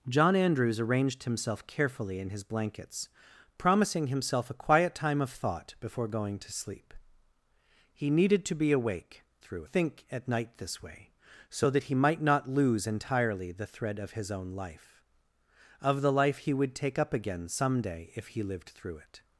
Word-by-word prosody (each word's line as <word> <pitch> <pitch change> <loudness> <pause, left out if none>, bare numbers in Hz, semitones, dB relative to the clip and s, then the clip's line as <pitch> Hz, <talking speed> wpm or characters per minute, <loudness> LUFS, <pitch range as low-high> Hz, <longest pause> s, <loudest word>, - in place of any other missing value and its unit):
John 155 +8 +6
Andrews 135 - +3
arranged 125 +2 +1
himself 115 -3 -3
carefully 120 -10 -2
in 95 0 -7
his 105 -1 -8
blankets, 110 +1 -6 0.5
promising 185 -4 +4
himself 130 -2 -1
a - - -8
quiet 165 +3 +5
time 150 -2 0
of 135 - -1
thought - - -6
before 120 - -5
going 105 -2 -4
to - - -14
sleep. - - -8 1.0
He 145 - -3
needed 185 +5 +5
to 185 - -1
be 155 -1 +2
awake 115 - -1 0.2
through 85 -3 -11
think 160 - -1
at 130 0 -8
night 115 -1 -2
this 95 -3 -7
way, - - -17 0.4
so 145 - +2
that 140 -1 +2
he 135 0 -2
might 145 +5 +4
not 145 -3 +4
lose 130 -6 +3
entirely 110 -4 -1
the 100 +4 -8
thread 105 -1 -6
of 100 - -9
his 110 -2 -6
own 95 -2 -7
life, 90 -9 -12 0.8
of 140 0 +2
the 140 -1 +4
life 140 0 +4
he 150 - -1
would 135 -1 0
take 140 +1 -3
up 150 -1 0
again 100 -9 -4
some 130 +4 +1
day 85 -4 -9
if 115 -1 -10
he 110 -1 -5
lived 95 -3 -8
through - - -11
it. - - -21
125 Hz, 180 wpm, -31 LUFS, 105-145 Hz, 1.0 s, John